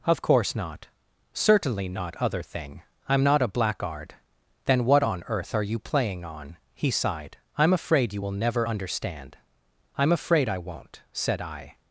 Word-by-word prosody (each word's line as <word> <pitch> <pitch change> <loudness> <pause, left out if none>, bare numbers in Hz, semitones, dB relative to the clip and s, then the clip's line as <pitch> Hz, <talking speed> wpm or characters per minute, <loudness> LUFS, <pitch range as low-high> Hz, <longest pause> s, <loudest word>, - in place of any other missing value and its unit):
"Of - - +3
course - - +3
not. - - -7 0.5
Certainly 130 - +3
not 90 -2 -6
other - - -1
thing. 70 -1 -10 0.3
I'm 135 0 +3
not 145 +1 +5
a 125 - +3
blackguard." 100 -9 -3 0.5
"Then 125 -2 +3
what 140 +3 +6
on 90 -9 -1
earth 105 -6 -4
are 110 -1 +1
you 110 +3 -2
playing 110 - -2
on?" 80 0 -12 0.2
He - - -1
sighed. - - -2 0.2
"I'm 155 +4 +5
afraid 145 - +2
you 100 - -4
will 100 0 -4
never 115 +3 0
understand." 90 - -5 0.6
"I'm 140 +5 +3
afraid 165 -7 +3
I 95 - -2
won't," 90 -1 -12
said - - -1
I. - - -10
110 Hz, 165 wpm, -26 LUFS, 90-135 Hz, 0.6 s, what